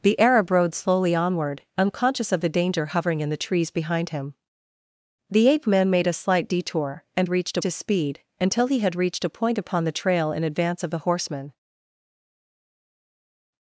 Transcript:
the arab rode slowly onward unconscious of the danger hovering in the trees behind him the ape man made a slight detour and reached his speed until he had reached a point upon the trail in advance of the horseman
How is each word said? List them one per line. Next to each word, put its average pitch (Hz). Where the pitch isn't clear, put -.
the 202
arab 226
rode 175
slowly 185
onward 165
unconscious 226
of 170
the 175
danger 175
hovering 165
in 147
the 151
trees 170
behind 165
him 143
the 220
ape 302
man 190
made 180
a 175
slight 185
detour 160
and 185
reached 180
his 180
speed 156
until 233
he 269
had 180
reached 180
a 160
point 226
upon 180
the 165
trail 165
in 165
advance 170
of 156
the 165
horseman 151